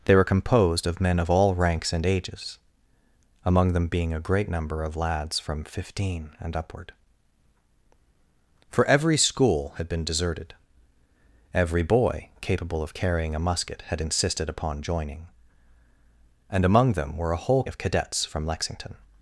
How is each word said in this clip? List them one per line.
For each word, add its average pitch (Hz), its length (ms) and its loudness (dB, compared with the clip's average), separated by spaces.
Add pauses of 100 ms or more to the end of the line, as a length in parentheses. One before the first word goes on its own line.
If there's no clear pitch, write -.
They 98 100 8
were 95 80 8
composed 95 640 2
of 87 140 -4
men 90 180 4
of 85 100 -2
all 92 260 4
ranks 87 380 0
and 85 120 -2
ages, - 520 -4 (880)
among 90 280 4
them 87 140 2
being 82 260 0
a 78 60 -2
great 98 300 0
number 78 340 -4
of 78 120 -6
lads 80 440 -2
from 78 240 -6
fifteen 82 760 -6
and 82 160 -8
upward; - 380 -10 (1800)
for - 140 4
every 147 320 4
school 82 600 2
had 82 100 -4
been 82 160 -2
deserted. 80 520 -4 (960)
Every 87 300 2
boy 104 460 2 (100)
capable 85 420 -4
of 76 140 -8
carrying 82 420 -2
a 82 100 -2
musket - 420 -4
had 80 120 -4
insisted 80 480 -2
upon 73 360 -6
joining, 80 440 -6 (1200)
and 92 140 2
among 113 300 6
them 78 240 -4
were 82 160 0
a 90 100 -4
whole 131 220 2
of - 120 -10
cadets - 460 -2
from 78 220 -6
Lexington. - 500 -8 (260)